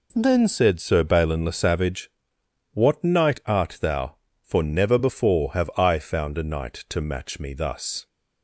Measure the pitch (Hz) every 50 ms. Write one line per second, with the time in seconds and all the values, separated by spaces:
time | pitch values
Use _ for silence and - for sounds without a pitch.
0 | _ _ _ 233 220 269 262 247 233 - - - 123 107 90 85 - - 98 85
1 | 80 78 92 85 85 80 80 80 82 85 - - - 90 85 85 92 90 92 -
2 | - _ _ _ _ _ _ _ _ _ _ _ _ _ _ 104 113 139 156 _
3 | - 175 175 175 160 151 131 - _ - 104 98 85 - - - - 80 73 69
4 | 65 67 _ _ _ _ _ _ _ _ - 90 80 76 76 87 101 104 120 123
5 | 123 131 - - 120 107 92 80 73 67 - 90 87 - - - 92 90 85 78
6 | - - - 80 76 73 73 82 78 78 78 71 65 60 - - - _ - 87
7 | 76 76 71 65 - - - - 73 69 69 69 80 71 - - - - - -
8 | - _ _ _ _ _ _ _